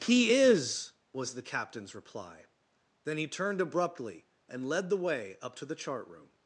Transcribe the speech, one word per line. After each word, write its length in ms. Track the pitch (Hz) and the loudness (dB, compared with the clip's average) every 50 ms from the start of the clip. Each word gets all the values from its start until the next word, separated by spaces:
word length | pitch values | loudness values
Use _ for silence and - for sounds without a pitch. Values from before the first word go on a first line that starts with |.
| - | 4
He 260 | - 247 247 240 214 | 6 6 6 8 6
is!" 640 | 233 269 269 262 226 165 127 113 - - - - _ _ _ _ | 6 8 8 8 8 6 4 -2 -6 -8 -8 -12 _ _ _ _
was 200 | - 131 127 120 | -8 -8 -8 -6
the 80 | 120 127 | -8 -12
Captain's 540 | 123 - - 131 110 - - 117 101 92 - | -10 -6 -4 -6 -6 -6 -8 -12 -12 -12 -14
reply. 500 | 104 _ - - 113 92 87 85 78 - _ _ _ _ _ _ _ _ _ _ _ _ | -16 _ -14 -14 -12 -12 -12 -16 -20 -20 _ _ _ _ _ _ _ _ _ _ _ _
Then 120 | 147 156 | -6 -4
he 100 | 151 156 | -4 -6
turned 360 | 143 - - 185 202 202 185 | -6 -6 -4 -4 -2 0 -2
abruptly 640 | 185 151 - 170 180 170 175 - 123 107 85 78 _ _ _ _ _ | -2 0 0 0 0 0 -2 -8 -10 -10 -12 -14 _ _ _ _ _
and 220 | _ 135 127 131 131 | _ -10 -6 -4 -2
led 220 | 156 185 190 175 | -2 -2 0 0
the 60 | 202 | -2
way 420 | 190 180 180 151 123 107 95 92 - | 0 0 -2 -2 -2 -4 -8 -12 -12
up 140 | - 123 - | -12 -12 -12
to 100 | - 151 | -12 -10
the 100 | 135 160 | -10 -10
chart 320 | - - 156 135 117 95 | -8 -6 -8 -6 -8 -8
room. 260 | 82 85 80 80 82 _ _ _ | -12 -18 -20 -20 _ _ _ _